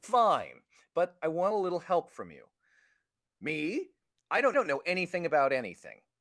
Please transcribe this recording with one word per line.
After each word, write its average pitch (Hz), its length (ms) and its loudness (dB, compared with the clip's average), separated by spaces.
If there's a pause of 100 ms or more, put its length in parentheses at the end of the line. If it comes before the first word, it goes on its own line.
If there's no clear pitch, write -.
"Fine; 156 600 2 (300)
but 175 280 -2
I 160 60 -2
want 175 260 0
a 214 40 0
little 180 240 -2
help 175 300 0
from 92 200 -14
you." 69 200 -20 (880)
"Me? 165 500 -4 (400)
I 196 100 2
don't 254 160 2
don't 240 160 2
know 139 120 0
anything 180 460 -4
about 143 260 4
anything." 90 500 -6 (180)